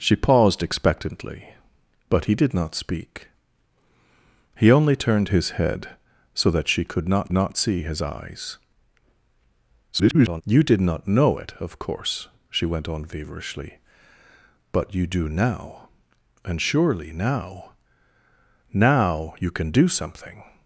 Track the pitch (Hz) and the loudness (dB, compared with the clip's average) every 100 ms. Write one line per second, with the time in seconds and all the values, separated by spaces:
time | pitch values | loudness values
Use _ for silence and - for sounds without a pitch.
0 | - 107 - 131 107 - 82 - 90 78 | 2 2 6 6 6 4 -4 0 0 0
1 | - - - - - - _ _ _ _ | -6 -8 -12 -14 -18 -20 _ _ _ _
2 | _ 92 - 104 143 92 80 - - 85 | _ 0 2 2 2 0 -4 -8 -8 -8
3 | - - - _ _ _ _ _ _ _ | -8 -20 -20 _ _ _ _ _ _ _
4 | _ _ _ _ _ - 110 135 151 135 | _ _ _ _ _ 4 6 6 4 2
5 | - 107 98 92 - - 80 - - - | 2 0 2 0 0 -2 -2 -2 -12 -20
6 | _ _ _ - 98 80 - - 82 - | _ _ _ 0 2 2 0 -4 -2 -4
7 | 82 98 - 92 95 - - 90 78 78 | 0 -2 2 0 0 -2 -2 -2 -4 -6
8 | 76 60 90 - - - _ _ _ _ | -6 -8 -14 -14 -16 -16 _ _ _ _
9 | _ _ _ _ _ _ _ _ _ - | _ _ _ _ _ _ _ _ _ 0
10 | 104 160 110 80 104 120 156 104 90 80 | 4 4 2 0 2 2 4 2 2 0
11 | - 107 143 76 - - 87 - - - | 0 2 2 0 -8 -12 -12 -10 -10 -6
12 | - - - _ _ - 85 82 80 78 | -6 -8 -14 _ _ -4 -2 -4 -6 -8
13 | 76 78 76 73 - - 71 - _ _ | -8 -12 -12 -12 -12 -12 -12 -16 _ _
14 | _ _ _ _ _ _ _ 92 82 92 | _ _ _ _ _ _ _ -2 -2 -2
15 | 87 90 78 80 120 95 - - - _ | -2 -2 -2 0 -2 -2 -12 -18 -20 _
16 | _ _ _ _ - 85 - 143 170 92 | _ _ _ _ -8 -4 0 2 2 0
17 | 78 80 110 135 90 90 - _ _ _ | -6 -4 -2 -2 -6 -14 -20 _ _ _
18 | _ _ _ _ _ _ _ 98 117 143 | _ _ _ _ _ _ _ 2 4 4
19 | 95 78 78 - 87 - 80 107 175 - | 2 0 -6 -4 -6 -4 0 2 2 0
20 | 80 - - - - _ | -8 -12 -20 -20 -20 _